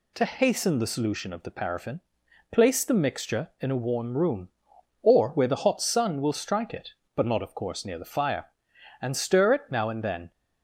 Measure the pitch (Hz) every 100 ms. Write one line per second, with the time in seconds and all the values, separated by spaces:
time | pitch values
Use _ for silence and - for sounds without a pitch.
0 | _ - 226 - 262 - 202 135 110 -
1 | 110 104 98 87 - - 92 87 - 156
2 | _ _ _ _ _ - 233 262 - 233
3 | 139 - - 113 165 _ 135 131 117 120
4 | 117 127 165 104 90 _ _ - _ _
5 | 214 247 113 - 127 131 208 - - 233
6 | 233 143 147 - - 202 233 - - _
7 | _ - 113 110 98 - 98 80 104 85
8 | - - 143 95 - _ _ _ - -
9 | 127 131 - 185 202 285 - 120 110 113
10 | 107 87 87 _ _ _